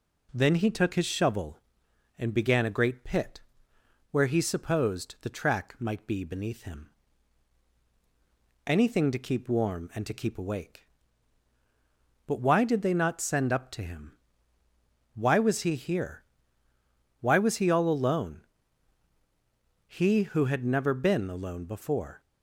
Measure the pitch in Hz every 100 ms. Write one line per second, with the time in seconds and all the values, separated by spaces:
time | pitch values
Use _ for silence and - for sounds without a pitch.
0 | _ _ _ 123 135 170 214 - 180 180
1 | 170 - 151 104 78 - _ _ _ _
2 | _ - 117 113 117 123 113 101 120 127
3 | - 185 - - _ _ _ _ _ _
4 | _ 147 135 165 - 180 - 165 117 90
5 | - - 117 - 151 110 - - 113 107
6 | - 101 87 92 107 117 98 76 76 _
7 | _ _ _ _ _ _ _ _ _ _
8 | _ _ _ _ _ _ - 170 240 233
9 | 147 123 - 127 - 117 110 87 85 -
10 | 107 107 113 107 92 104 80 - _ _
11 | _ _ _ _ _ _ _ _ _ _
12 | _ _ - 131 127 175 233 226 185 175
13 | 165 - - 147 131 127 127 - 90 78
14 | 76 _ _ _ _ _ _ _ _ _
15 | _ 110 117 180 226 - 175 143 - 180
16 | 123 - _ _ _ _ _ _ _ _
17 | _ _ 120 165 220 220 185 170 170 147
18 | 123 156 90 76 _ _ _ _ _ _
19 | _ _ _ _ _ _ _ _ _ -
20 | 185 214 196 160 135 131 123 135 139 131
21 | 180 170 95 90 92 87 87 107 - 139
22 | 73 - _ _